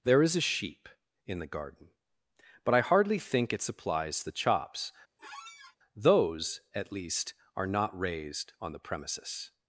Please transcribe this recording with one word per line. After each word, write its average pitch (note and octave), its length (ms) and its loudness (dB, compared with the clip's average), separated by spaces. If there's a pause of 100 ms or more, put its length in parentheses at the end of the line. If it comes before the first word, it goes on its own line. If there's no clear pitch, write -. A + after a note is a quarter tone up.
There C3 200 8
is E3 120 2
a F3 60 2
sheep - 480 -4 (380)
in F#2+ 100 -4
the E2 80 -6
garden, D2 440 -10 (760)
but A#2+ 80 4
I B2 60 6
hardly G3 400 4
think A#2+ 340 0
it G#2 80 -6
supplies D#2+ 640 -4
the E2 80 -6
chops; - 600 -2 (1040)
those, G#2 640 2 (160)
at G2+ 160 -6
least, F2+ 420 -6 (220)
are F#2+ 120 -2
not G2+ 300 0
raised E2 540 -6 (100)
on E2 120 -8
the - 120 -16
premises. - 680 -10 (160)